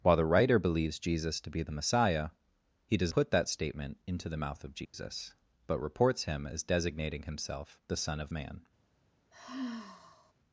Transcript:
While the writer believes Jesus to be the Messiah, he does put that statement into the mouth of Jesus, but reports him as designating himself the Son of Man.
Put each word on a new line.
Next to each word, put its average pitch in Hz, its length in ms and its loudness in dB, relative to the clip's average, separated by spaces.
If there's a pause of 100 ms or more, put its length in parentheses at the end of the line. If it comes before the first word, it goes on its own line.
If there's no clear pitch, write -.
While 85 140 8
the 80 80 4
writer 110 320 6
believes 82 420 2
Jesus 80 420 -2
to 78 100 -12
be 80 100 -2
the 80 100 -4
Messiah, 78 580 2 (580)
he 107 100 2
does 87 160 2
put 143 180 2
that 90 180 4
statement 71 580 -6
into 90 220 -4
the 80 100 -4
mouth 71 260 -6
of 71 100 -14
Jesus, - 600 -12 (340)
but 73 120 0
reports 120 440 2
him 73 220 -4
as 71 180 -8
designating 78 600 0
himself 73 640 -8
the 90 100 -4
Son 76 240 -4
of 76 140 -6
Man. 78 340 -8 (1900)